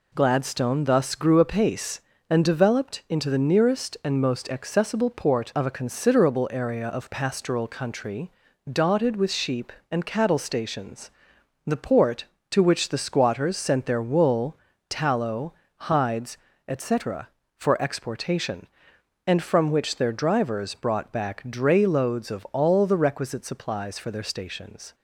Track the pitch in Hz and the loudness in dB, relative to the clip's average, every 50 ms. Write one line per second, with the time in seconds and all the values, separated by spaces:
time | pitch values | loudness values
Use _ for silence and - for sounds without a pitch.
0 | _ _ _ - 139 127 127 135 131 - - - 131 120 131 151 151 139 127 135 | _ _ _ 2 2 4 4 2 0 -4 -4 -2 0 0 0 0 2 4 4 4
1 | 139 - - - - 160 160 165 165 - - 196 226 156 92 - - - - - | 2 0 -8 0 4 6 6 6 6 4 2 2 2 2 0 -4 -8 -10 -10 -12
2 | _ _ _ _ _ _ 160 165 160 170 165 151 190 208 233 262 269 - - - | _ _ _ _ _ _ 2 4 4 4 4 6 4 6 6 2 0 -4 -10 -16
3 | _ _ 165 156 143 143 135 135 135 147 170 208 226 240 262 254 - - - - | _ _ -4 -2 0 0 0 2 2 4 4 4 4 4 2 -2 -6 -12 -12 -6
4 | - 147 139 135 131 131 123 - - - 131 127 - - - 196 214 - - 220 | -4 -2 0 2 2 0 0 -2 -4 -8 -8 -8 -10 0 0 0 0 0 -2 -2
5 | 247 240 - - - 156 131 120 117 - - 147 131 131 - - 127 120 - - | -2 -2 -2 -2 0 2 2 2 -2 -2 -2 -2 -2 -2 -4 -4 -8 -8 -8 0
6 | - 233 254 262 185 147 120 127 127 - - 127 123 120 117 117 113 117 - 127 | 2 4 6 6 4 4 4 0 -2 -2 -4 -4 -4 -4 -4 -4 -6 -6 -6 -6
7 | - - - - 135 131 - - - - 127 117 117 113 - - 131 120 113 - | -8 -8 -8 -6 -4 -4 -6 -6 -6 -4 -2 -2 -2 -4 -6 -8 -8 -8 -8 -8
8 | - 110 98 110 165 185 _ _ _ _ _ _ _ 143 123 160 160 170 202 214 | -8 -8 -8 -8 -8 -10 _ _ _ _ _ _ _ -6 0 0 2 2 2 2
9 | 226 247 220 202 196 190 - - - - 131 120 120 - - - _ _ 165 170 | 0 -2 0 0 -2 -2 0 -4 -4 -4 -4 -6 -6 -12 -18 -20 _ _ -4 -4
10 | 170 - - 214 220 208 165 139 - - - 120 113 110 - 110 98 107 - - | -4 -2 0 0 2 2 2 0 0 -4 -4 -4 -4 -4 -8 -10 -12 -14 -16 -18
11 | - - _ _ _ _ _ _ _ _ _ _ _ 147 151 - - - 262 247 | -20 -20 _ _ _ _ _ _ _ _ _ _ _ -4 -4 -4 0 2 4 4
12 | 151 120 120 - - _ _ _ _ _ - 202 180 175 170 170 - - - 135 | 4 4 0 -6 -12 _ _ _ _ _ 2 4 4 4 4 2 0 -4 -4 -6
13 | - - - 143 127 117 - 123 139 165 190 - - - 139 131 123 - 123 117 | -6 0 2 4 4 4 2 0 -2 -4 -4 -4 -2 0 0 0 0 -2 -2 -2
14 | 117 117 135 170 170 139 120 117 117 - - _ _ _ _ _ _ _ - - | -2 0 2 4 4 4 2 0 -2 -4 -8 _ _ _ _ _ _ _ -6 -2
15 | 156 147 131 117 117 117 110 113 139 165 _ _ _ _ _ _ - - 160 147 | 0 0 0 0 -2 -4 -4 -6 -8 -10 _ _ _ _ _ _ -4 0 0 2
16 | 131 117 113 117 120 - - _ _ _ _ _ _ - 175 - - - 226 - | 2 0 -2 -4 -6 -8 -14 _ _ _ _ _ _ -10 -8 -8 -2 -2 -2 -2
17 | - 120 95 71 - _ _ _ _ _ _ _ - 143 131 - 135 135 - - | -2 -4 -8 -8 -10 _ _ _ _ _ _ _ 2 2 2 2 0 -4 -6 -8
18 | - 123 113 - - - 175 170 - - 98 87 - _ _ _ _ _ _ _ | -8 -10 -10 -8 -2 -2 -2 -2 -2 -6 -8 -10 -12 _ _ _ _ _ _ _
19 | _ _ _ _ _ - 180 170 160 - - 175 160 151 151 151 139 - - - | _ _ _ _ _ 2 2 2 2 2 2 4 4 4 2 0 0 -2 -2 0
20 | 131 117 113 113 147 160 202 240 214 131 110 101 101 95 - _ - 120 110 104 | 0 -2 0 0 0 0 2 2 0 0 -2 -4 -6 -8 -10 _ -2 0 0 0
21 | - _ - 117 104 101 98 - - 123 113 120 127 143 165 196 208 196 160 139 | -4 _ -6 -6 -4 -4 -8 -10 -12 -10 -6 0 2 4 4 6 4 4 2 2
22 | 127 123 120 120 110 - 110 98 - - - 131 147 165 180 196 202 180 196 175 | 2 0 0 -2 -4 -6 -10 -10 -10 -6 -2 2 2 4 4 4 4 4 4 4
23 | 156 139 131 - 143 - - 120 - - 131 - - - 110 104 101 101 98 - | 2 2 2 -2 -6 -6 -6 -10 -8 -10 -12 -8 -6 -4 -4 -4 -4 -8 -10 -8
24 | - 120 104 107 104 - - - 95 87 - - 95 95 - - - - _ _ | -10 -8 -8 -6 -8 -6 -8 -8 -8 -8 -10 -12 -12 -16 -18 -18 -20 -20 _ _